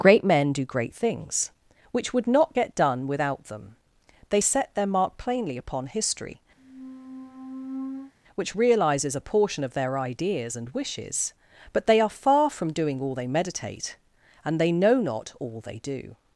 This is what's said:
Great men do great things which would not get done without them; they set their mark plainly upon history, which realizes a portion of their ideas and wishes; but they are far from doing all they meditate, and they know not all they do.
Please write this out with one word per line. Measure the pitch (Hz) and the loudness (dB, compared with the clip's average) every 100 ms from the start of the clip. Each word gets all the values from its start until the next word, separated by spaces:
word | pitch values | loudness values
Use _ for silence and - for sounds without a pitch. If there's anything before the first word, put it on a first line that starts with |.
Great | 190 214 | 8 8
men | 190 156 143 | 6 4 4
do | 139 | 0
great | 131 131 117 | -2 -2 -4
things | - 233 - 147 - - _ _ _ _ | -2 -2 -2 -6 -6 -6 _ _ _ _
which | 247 - | -6 0
would | 254 | -2
not | 233 269 320 | 2 2 4
get | - - - | 2 -2 2
done | 151 127 135 | 2 2 -2
without | 143 143 135 - | -2 -2 -4 -8
them; | 107 104 110 _ _ _ _ _ | -14 -14 -20 _ _ _ _ _
they | 208 | 0
set | - 277 - | 2 0 -2
their | - | -2
mark | 202 190 185 - | 0 0 0 -2
plainly | - 247 196 123 | -4 -4 -4 -6
upon | - 135 131 | -6 -6 -4
history, | 220 - - - - _ _ - - 262 262 262 262 262 262 262 262 262 262 262 269 269 _ _ - | -4 -4 -4 -8 -14 _ _ -20 -18 -16 -16 -16 -16 -16 -16 -12 -10 -8 -6 -6 -8 -12 _ _ -8
which | 254 190 | -6 2
realizes | 240 226 160 143 143 | 4 4 4 2 -2
a | 131 | -6
portion | - 214 202 - | -2 2 2 0
of | 131 | -4
their | 139 131 135 | -2 -2 -2
ideas | 127 123 175 175 117 120 | -6 -4 -2 -2 -6 -8
and | 120 | -8
wishes; | 233 285 - 95 - - _ _ - - | -6 -6 -8 -8 -6 -6 _ _ -20 -4
but | - - | 0 4
they | 220 | 4
are | 214 - | 4 2
far | 269 285 302 | 4 6 4
from | - 165 | 0 -4
doing | 156 156 135 | 0 -2 -2
all | 135 | -4
they | 131 123 | -4 -2
meditate, | 147 180 - 107 101 - - _ _ _ _ 151 | -2 -2 -6 -10 -10 -12 -12 _ _ _ _ -4
and | 160 | 2
they | 165 | 2
know | 170 202 262 | 4 4 4
not | 175 110 - - | 2 -4 -8 -10
all | 123 113 | -10 -10
they | 104 104 | -12 -10
do. | - 135 95 - _ | -8 -8 -10 -20 _